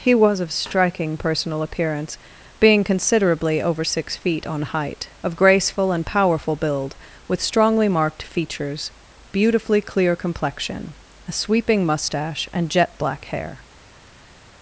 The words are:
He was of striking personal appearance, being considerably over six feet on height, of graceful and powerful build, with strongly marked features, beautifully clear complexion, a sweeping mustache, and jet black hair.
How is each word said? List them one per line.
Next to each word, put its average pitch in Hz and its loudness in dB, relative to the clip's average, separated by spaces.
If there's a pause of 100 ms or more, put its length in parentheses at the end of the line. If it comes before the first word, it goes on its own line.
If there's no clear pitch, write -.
He 247 4
was 208 4
of 170 -4
striking 175 -2
personal 160 -2
appearance, 156 -4 (420)
being 214 6
considerably 180 2
over 160 -2
six - -4
feet 170 -4
on 151 -4
height, - -6 (160)
of 170 -2
graceful 190 4
and 165 -2
powerful 170 0
build, 139 -4 (320)
with 185 -2
strongly 220 2
marked 156 0
features, 151 -6 (400)
beautifully 214 4
clear 180 0
complexion, 170 -6 (340)
a 170 -8
sweeping 214 2
mustache, 151 -2
and 170 0
jet 170 0
black 143 -4
hair. - -10 (1000)